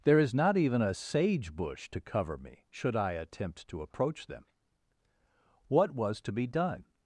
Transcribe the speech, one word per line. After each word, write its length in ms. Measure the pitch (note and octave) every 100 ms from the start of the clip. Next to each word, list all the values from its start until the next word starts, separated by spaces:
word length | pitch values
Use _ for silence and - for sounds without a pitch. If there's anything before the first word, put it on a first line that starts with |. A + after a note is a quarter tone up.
There 160 | - D#3
is 140 | C#3+
not 240 | B2+ F3+ G3
even 240 | C#3+ A#2+
a 120 | G#2
sage 600 | F#2 - D3+ F#3+ F3+ F2
bush 340 | D#2 D#2 C2 -
to 120 | F#2
cover 360 | - A2 E2 C#2+
me, 280 | C2 B1 _
should 240 | - C3
I 160 | A2 G2
attempt 540 | E2 E2 - F#2+ - -
to 140 | E2+
approach 460 | D2+ - C#3 D#3+ -
them. 180 | - - _ _ _ _ _ _ _ _ _ _ _ _
What 240 | C#3+ G3
was 300 | C3+ G#2 G#2+
to 100 | -
be 160 | G#2+ B2+
done? 380 | D#3+ F3+ B1+ - _